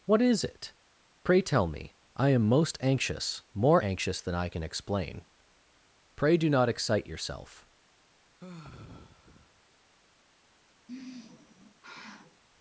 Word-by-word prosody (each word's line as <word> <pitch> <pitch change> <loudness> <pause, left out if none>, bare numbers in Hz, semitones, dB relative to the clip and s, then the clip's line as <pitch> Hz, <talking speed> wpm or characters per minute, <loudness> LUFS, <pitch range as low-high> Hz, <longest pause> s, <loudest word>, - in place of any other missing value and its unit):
What 215 +3 +4
is 245 -4 +3
it? - - -9 0.5
Pray 180 +1 +5
tell 135 - +1
me. 75 - -12 0.2
I 135 +2 +2
am 125 -6 +4
most 150 +7 +3
anxious, 130 -1 -1
more - - +4
anxious 95 -1 -3
than 90 - -6
I 90 0 -3
can 85 -2 -8
explain." 95 +1 -6 0.9
"Pray 155 +4 +4
do 165 -1 +1
not 125 -4 +3
excite 115 - -1
yourself. - - -11
125 Hz, 100 wpm, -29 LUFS, -, 0.9 s, Pray